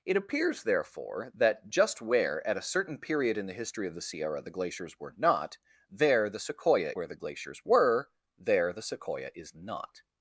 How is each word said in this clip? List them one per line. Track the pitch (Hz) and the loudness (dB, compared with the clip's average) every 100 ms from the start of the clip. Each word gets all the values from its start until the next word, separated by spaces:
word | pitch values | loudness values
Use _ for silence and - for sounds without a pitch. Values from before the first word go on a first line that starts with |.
It | - 190 | 0 0
appears, | 196 285 339 - | 0 -2 0 0
therefore, | 113 92 - - 55 50 120 | 0 0 0 -10 -8 -8 -8
that | 101 113 - 101 | 4 4 4 -2
just | 170 220 - | 2 2 0
where, | 110 120 78 78 | 0 2 2 0
at | - 95 | -2 -2
a | |
certain | - 185 190 135 | -2 -2 -2 -8
period | - 151 123 104 | -2 0 2 0
in | |
the | 95 | -4
history | 95 113 - 95 | -8 -8 -4 -6
of | |
the | 82 | -6
Sierra, | - 82 76 73 | -10 -4 -4 -4
the | - | -6
glaciers | 90 90 - 85 - | -4 -4 -4 -12 -12
were | 71 | -14
not, | 65 160 98 76 - _ _ _ | 0 2 2 -2 -12 _ _ _
there | 98 147 120 107 | 2 4 4 2
the | 101 | -2
sequoia | - - 170 123 78 - | -8 0 4 4 4 -4
where | 80 | -8
the | 78 | -8
glaciers | 78 - - 76 | -8 -8 -12 -12
were, | 170 240 135 117 139 _ _ _ | 2 4 6 2 -2 _ _ _
there | 92 98 87 | 2 4 2
the | 87 | -2
sequoia | - - - 69 65 | -8 -8 -6 -6 -8
is | 87 80 | -12 -16
not. | 80 92 85 - - _ _ | -16 -10 -10 -10 -16 _ _